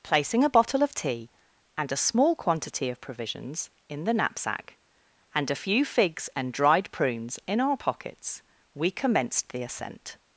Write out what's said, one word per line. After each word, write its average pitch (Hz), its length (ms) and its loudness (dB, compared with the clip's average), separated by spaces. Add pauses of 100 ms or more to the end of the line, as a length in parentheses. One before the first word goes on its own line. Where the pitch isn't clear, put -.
Placing 165 400 2
a 294 60 4
bottle 254 340 4
of 285 120 -2
tea 120 340 -4 (480)
and 143 140 -2
a 139 60 -2
small 285 380 4
quantity 151 540 -2
of 123 120 -6
provisions 117 680 -8 (200)
in 147 140 -8
the 214 100 2
knapsack, - 640 -2 (560)
and 143 160 0
a 143 60 2
few 214 320 0
figs 180 500 0
and 127 180 -4
dried 156 380 4
prunes 117 560 -2
in 214 140 0
our 277 160 0
pockets, - 640 -6 (320)
we 160 180 0
commenced - 580 0
the 127 140 -6
ascent. - 540 -12 (180)